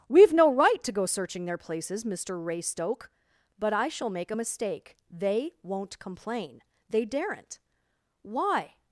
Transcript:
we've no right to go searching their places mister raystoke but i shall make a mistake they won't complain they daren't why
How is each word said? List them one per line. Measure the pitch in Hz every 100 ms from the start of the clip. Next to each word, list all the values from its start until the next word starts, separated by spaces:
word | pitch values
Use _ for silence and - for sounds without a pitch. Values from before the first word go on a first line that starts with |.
| _
we've | 294 403
no | 320 320
right | 254 349 453
to | -
go | 202
searching | 185 - 185 185 175
their | 175
places | - 165 - 202 226
mister | 180 - 180
raystoke | 170 170 - - 175 254 - _ _ _ _ _
but | 214
i | 214 269
shall | - 240
make | 180 180
a |
mistake | 226 226 - 214 - - - _
they | 170 196 214 311 _
won't | 175 190 196 -
complain | 196 180 - 233 160 120 _ _ _
they | 226
daren't | 226 269 403 - - - _ _ _ _ _ _
why | 196 240 392 294 156 _ _